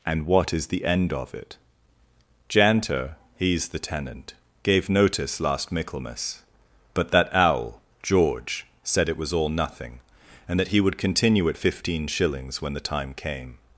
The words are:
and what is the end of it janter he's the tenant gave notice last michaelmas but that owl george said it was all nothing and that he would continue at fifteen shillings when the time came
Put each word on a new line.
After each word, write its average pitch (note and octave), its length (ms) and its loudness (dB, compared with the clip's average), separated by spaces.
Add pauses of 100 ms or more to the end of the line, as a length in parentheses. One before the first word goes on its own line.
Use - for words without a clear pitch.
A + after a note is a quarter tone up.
and D#2+ 200 -2
what F2+ 280 4
is D#2+ 140 -2
the - 180 -4
end F2+ 280 0
of C2 200 -8
it - 240 -14 (920)
janter G#2 600 2 (240)
he's F2+ 340 0
the D#2+ 100 -8
tenant C2 540 -10 (300)
gave F#2+ 260 2
notice F#2+ 500 2
last C#2+ 320 -2
michaelmas C#2 720 -8 (540)
but E2+ 160 0
that F2 200 6
owl C#2+ 520 2 (180)
george D2 640 0 (180)
said E2+ 240 0
it D#2+ 100 -4
was D#2 140 -6
all D#2+ 180 0
nothing C#2 500 -6 (480)
and F2+ 120 0
that F2+ 100 -2
he G2+ 120 4
would F#2+ 160 2
continue G2 520 2
at D2 80 -4
fifteen D#2+ 520 -2
shillings C2+ 540 -4
when C#2+ 140 -6
the C#2+ 60 -6
time C#2 320 -6
came B1+ 460 -10 (180)